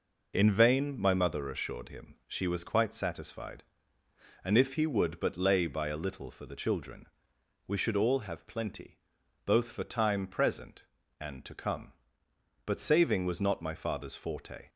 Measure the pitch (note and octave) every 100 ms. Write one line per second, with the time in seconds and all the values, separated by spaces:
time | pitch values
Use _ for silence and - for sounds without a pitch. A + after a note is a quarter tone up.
0 | _ _ _ - G#2 G2 A#2 C3 C#3+ C3+
1 | G2 F#2 F2 D#2 C#2 C2 - B1 - -
2 | - - _ - F2+ F2 - A2 A2 -
3 | F#2 E2 D#2+ - G#2+ - _ _ _ _
4 | _ _ - - - A2 C3+ - D#3 A#2
5 | E2+ E2 F#2 E2+ F#2+ F#2+ E2+ D2 D2+ D2+
6 | F#2 - C2 - C2+ C#2 A2+ F#2+ C2+ G#1+
7 | - _ _ _ _ _ - G2+ - G2+
8 | A2+ C3 G#2 E2 - A2+ A2 - - _
9 | _ _ _ _ - A2 A#2 - F#2+ -
10 | G#2+ G2+ F#2+ - C#3 - - - _ _
11 | _ _ D2+ C2+ - - G#2+ E2+ A#1 _
12 | _ _ _ _ _ _ - G2+ - E3
13 | D3+ G2+ F2+ E2+ G2 - D#2+ E2 E2+ C#2+
14 | C#2 - E2+ D2+ - C2 -